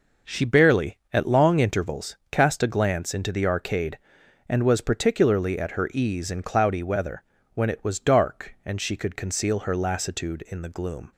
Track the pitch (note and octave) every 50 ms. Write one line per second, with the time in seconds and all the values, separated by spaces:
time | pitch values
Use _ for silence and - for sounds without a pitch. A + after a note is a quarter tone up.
0 | _ _ _ _ _ - - - C#3 A#2+ A#2 D3 D#3+ E3 B2+ F#2+ D#2 D#2+ - _
1 | _ _ - A#2 - - A#2+ C3 D3 E3 F3 D#3+ B2 G#2 - G2+ E2+ E2+ D2 C2+
2 | - - - _ _ _ - - C3+ D3 - - B2+ A#2 - - G#2+ G2+ F#2 E2+
3 | F2 - - G2 F#2+ G#2+ F2+ G2 G2 F#2 F2+ F2 _ - G#2+ F2+ E2+ D#2 D2+ -
4 | _ _ _ _ _ _ _ _ _ - A#2+ A#2+ A#2+ B2+ A#2+ G#2+ - - A2+ -
5 | - A3+ A3+ - F3+ B2 G#2+ G2 F2+ F#2 F#2 E2+ E2 E2+ - - F#2 - - C3+
6 | B2+ A2 F#2+ F2+ E2 F#2+ F#2 F2+ F2 - - A2+ G#2+ G#2 F#2+ F2 F2 F2+ G2 G2+
7 | F2+ D#2+ - - _ _ _ _ _ _ _ A#2+ A2+ A2+ - - - G#2+ F#2+ -
8 | _ - C3+ A#2+ E2+ - - _ - - - _ _ - G2+ G2+ - - G#2 -
9 | - G2 F#2 - - F#2+ - - - G#2 G#2+ G2+ - - F#2 F2+ F#2 F#2 F#2 F2+
10 | - - F2 - F2+ E2 E2 D#2 - - G2 F2+ E2 E2+ F2 - F2+ F2+ D#2+ B1+
11 | - - _